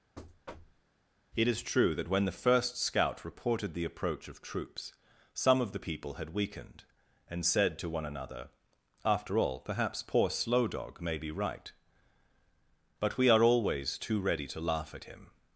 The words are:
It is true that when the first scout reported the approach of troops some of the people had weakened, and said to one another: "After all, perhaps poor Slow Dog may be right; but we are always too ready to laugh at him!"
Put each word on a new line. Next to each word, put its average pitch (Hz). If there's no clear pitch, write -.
It 113
is 113
true 98
that 80
when 98
the 90
first 123
scout -
reported 104
the 85
approach 80
of 76
troops -
some 131
of 104
the 92
people 73
had 80
weakened, 90
and 87
said 98
to 87
one 80
another: 65
"After 104
all, 67
perhaps 107
poor 104
Slow 120
Dog 62
may 82
be 76
right; 87
but 107
we 127
are 110
always 101
too 107
ready 85
to -
laugh 80
at -
him!" -